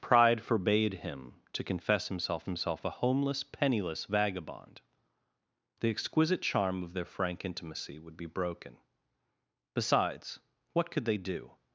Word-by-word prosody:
Pride 120 Hz, -2 st, +7 dB
forbade 105 Hz, -2 st, +3 dB
him 65 Hz, -8 st, -9 dB, 0.2 s
to -, -, -2 dB
confess 95 Hz, +2 st, +1 dB
himself 85 Hz, -2 st, -3 dB
himself 90 Hz, -3 st, -2 dB
a -, -, +1 dB
homeless, 140 Hz, +2 st, +1 dB
penniless 110 Hz, -, 0 dB
vagabond. 100 Hz, -4 st, -2 dB, 1.0 s
The 115 Hz, -, +3 dB
exquisite 160 Hz, -, +2 dB
charm 95 Hz, -2 st, +1 dB
of 85 Hz, +1 st, -12 dB
their 90 Hz, -2 st, -2 dB
frank 90 Hz, 0 st, -3 dB
intimacy 80 Hz, -5 st, -6 dB
would 80 Hz, 0 st, -16 dB
be 85 Hz, 0 st, -8 dB
broken. 85 Hz, -7 st, -5 dB, 1.0 s
Besides, -, -, +1 dB, 0.3 s
what 170 Hz, 0 st, +1 dB
could -, -, -2 dB
they 110 Hz, -2 st, +2 dB
do? 95 Hz, -1 st, -7 dB
95 Hz, 135 wpm, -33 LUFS, 85-115 Hz, 1.0 s, Pride